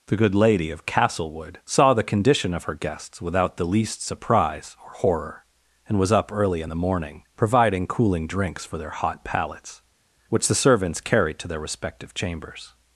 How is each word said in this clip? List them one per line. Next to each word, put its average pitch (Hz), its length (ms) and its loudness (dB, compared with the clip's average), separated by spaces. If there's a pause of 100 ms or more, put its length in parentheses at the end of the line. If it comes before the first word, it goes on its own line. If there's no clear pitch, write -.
The 107 100 0
good 104 180 2
lady 98 360 4
of 76 140 -14
Castlewood 80 760 -2
saw 135 300 4
the 110 100 2
condition 104 500 2
of 85 120 -6
her 80 80 -6
guests - 500 -10
without 90 360 0
the 87 80 -2
least 107 360 -2
surprise 82 800 -2
or - 80 -20
horror; 78 520 -2 (440)
and 104 120 0
was 95 120 4
up 101 200 2
early 98 300 0
in 78 80 -8
the 80 80 -8
morning, 85 480 -2 (120)
providing 110 520 2
cooling 90 400 2
drinks 90 360 -4
for - 140 -10
their 78 140 -10
hot - 320 -4
palates, - 580 -6 (480)
which - 180 0
the 110 80 2
servants 95 460 2
carried 85 380 0
to - 80 -12
their 80 120 -6
respective - 540 -10
chambers. - 640 -10 (200)